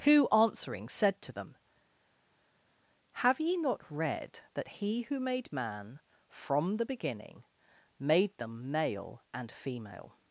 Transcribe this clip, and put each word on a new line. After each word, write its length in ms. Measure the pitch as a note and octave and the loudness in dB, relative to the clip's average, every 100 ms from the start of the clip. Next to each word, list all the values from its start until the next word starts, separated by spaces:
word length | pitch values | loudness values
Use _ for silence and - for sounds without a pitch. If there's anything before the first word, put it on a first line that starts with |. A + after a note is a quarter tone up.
Who, 240 | C#4+ D4 C#4 | 8 6 8
answering, 600 | A3 A3+ - - E3+ G#3 | 6 4 2 -6 -6 -6
said 320 | - G3+ F#3+ | 2 2 2
to 100 | - | -8
them: 260 | - E3+ - _ _ _ _ _ _ _ _ _ _ _ _ _ _ _ | -8 -10 -14 _ _ _ _ _ _ _ _ _ _ _ _ _ _ _
Have 280 | - B3 C4 | 2 2 2
ye 160 | D#4+ | 0
not 280 | F4+ D#4 - - | 0 0 -2 -4
read 480 | D3 D#3 G#2+ - - - | -2 0 -2 -6 -14 -8
that 240 | - - - | -6 -6 -4
He 220 | G3+ A#3 | -2 -2
who 160 | A3+ C4+ | -2 -4
made 340 | B3+ B3+ B3 | -2 -4 -4
man 460 | C#3+ A#2 G#2 G#2 C#3 _ _ _ | -4 -4 -6 -10 -16 _ _ _
from 500 | - - C#3+ F3 G#3 | -20 0 2 2 -2
the 100 | A#3 | -2
beginning 560 | C4 D#3 G#2+ - G1+ - _ _ _ _ _ | -2 -4 -6 -10 -18 -20 _ _ _ _ _
made 360 | C#3 E3 G3+ - | 4 4 4 -2
them 320 | A2+ A2+ B2+ | -8 -6 -4
male 500 | D3+ D3+ G2 F2+ A2+ _ | 0 0 -2 -6 -12 _
and 200 | B2 A#2+ | -10 -10
female? 680 | - C#3 B2 G#2 F#2+ - _ _ | -8 -6 -6 -8 -12 -14 _ _